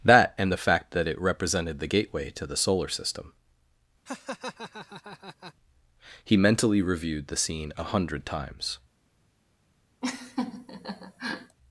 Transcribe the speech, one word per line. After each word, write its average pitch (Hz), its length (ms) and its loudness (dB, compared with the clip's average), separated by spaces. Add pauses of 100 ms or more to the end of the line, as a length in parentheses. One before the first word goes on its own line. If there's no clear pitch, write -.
That 120 340 8
and 95 140 2
the 90 60 2
fact - 340 2
that 85 160 0
it 80 140 -4
represented 85 580 -2
the 73 80 -6
gateway 80 460 0
to - 160 -10
the 71 100 -6
Solar 92 320 0
System. - 440 -8 (3000)
He 107 140 4
mentally 104 440 6
reviewed 82 460 -2
the 78 100 -6
scene 78 400 -4
a 85 60 -8
hundred 78 420 -2
times. - 540 -8 (3000)